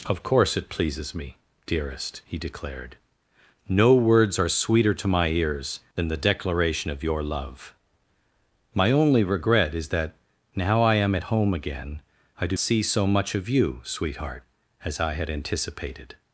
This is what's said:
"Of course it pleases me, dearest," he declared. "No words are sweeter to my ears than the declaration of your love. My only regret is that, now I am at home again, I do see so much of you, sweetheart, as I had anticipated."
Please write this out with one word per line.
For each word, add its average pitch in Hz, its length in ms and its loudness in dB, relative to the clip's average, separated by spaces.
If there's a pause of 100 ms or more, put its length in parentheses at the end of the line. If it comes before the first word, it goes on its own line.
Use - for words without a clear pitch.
"Of - 180 -2
course - 340 4
it - 120 -6
pleases 78 440 -4
me, 71 240 -10 (280)
dearest," 71 600 -6
he - 120 -8
declared. 69 600 -10 (680)
"No 107 260 6
words 113 460 6
are 87 100 2
sweeter 110 460 2
to - 120 -4
my 87 220 2
ears 76 500 -2 (160)
than 85 120 -2
the 80 100 -2
declaration 85 720 0
of 71 140 -8
your 78 200 -2
love. 69 520 -8 (1000)
My 98 180 2
only 143 320 4
regret 95 520 0
is 82 140 -6
that, 80 260 -4 (400)
now 101 260 0
I 110 140 4
am 101 180 2
at 87 120 -2
home 107 300 0
again, 71 480 -8 (380)
I 90 80 -2
do 90 120 -2
see 113 240 0
so 104 240 0
much 98 280 0
of 98 140 -4
you, 95 360 0
sweetheart, 71 600 -8 (400)
as - 160 -6
I 78 140 -2
had 78 160 -4
anticipated." - 840 -8 (180)